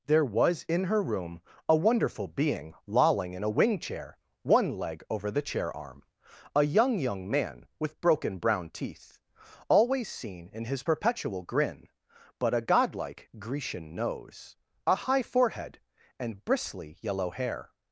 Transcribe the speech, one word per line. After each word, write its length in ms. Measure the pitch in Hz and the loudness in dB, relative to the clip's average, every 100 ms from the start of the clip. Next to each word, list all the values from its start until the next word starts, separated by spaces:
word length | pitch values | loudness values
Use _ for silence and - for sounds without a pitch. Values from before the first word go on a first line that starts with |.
| - | 4
There 180 | 156 | 4
was 400 | 135 104 147 175 | 4 4 4 2
in 200 | - 170 | -2 -2
her 180 | 185 214 | 2 0
room 400 | 160 101 85 85 _ - - | 0 -2 -4 -10 _ -8 2
a 60 | |
wonderful 520 | 160 190 240 139 - 92 | 4 6 4 0 -2 -6
being 460 | - 156 95 78 - - | 0 0 0 -6 -16 0
lolling 480 | 110 156 110 90 | 4 4 4 -2
in 80 | 90 | -2
a 80 | 107 | -2
wing 260 | 110 226 208 | 2 2 2
chair, 400 | - 90 71 - _ _ | -4 -8 -10 -16 _ _
one 340 | 123 233 190 | 2 2 2
leg 280 | 98 87 82 - | -2 -4 -6 -6
over 180 | 107 101 | -4 -2
the 140 | 120 | -2
chair 280 | - 107 85 - | -2 -4 -4 -6
arm; 240 | 71 67 _ _ - - - | -12 -14 _ _ -20 -20 -2
a 80 | 147 | 0
young 340 | 147 175 262 214 | 4 4 2 2
young 320 | 127 98 92 | -2 -2 -2
man, 380 | 139 95 62 - _ | -2 -2 -8 -20 _
with 220 | 151 _ | -6 _
broken 380 | 170 151 120 95 | 2 4 0 0
brown 320 | 113 101 82 | 0 0 -4
teeth, 500 | - 113 76 - - _ _ - - - | -8 -8 -8 -20 -20 _ _ -20 -20 2
always 420 | 175 240 262 233 | 4 4 0 -2
seen 380 | - 113 87 85 | -8 -10 -10 -10
in 100 | 113 | -8
his 200 | 113 135 | -6 -4
perpetual 600 | - 156 226 240 135 92 | 0 2 0 0 -4 -6
grin, 460 | 87 135 131 73 - _ _ _ - _ | -2 -2 -2 -4 -20 _ _ _ -20 _
but 160 | 120 | 0
a 80 | 120 | 0
godlike 680 | 113 196 240 107 73 73 - 107 | 2 2 2 -2 -8 -8 -18 -12
Grecian 560 | 107 143 - 95 80 82 | -6 -6 -6 -8 -8 -4
nose, 580 | 117 73 55 - - _ _ _ - | -4 -4 -10 -18 -20 _ _ _ 0
a 80 | |
high 300 | 185 - 269 | 0 2 0
forehead, 560 | - 254 240 107 85 - _ _ _ _ | 0 2 2 0 -10 -14 _ _ _ _
and 280 | 120 104 | -8 -6
bristly 540 | - 262 - 95 78 80 | -2 -2 -2 -10 -12 -8
yellow 300 | 107 98 92 | -4 -2 -2
hair. 420 | - 123 87 - _ _ | -2 -4 -6 -10 _ _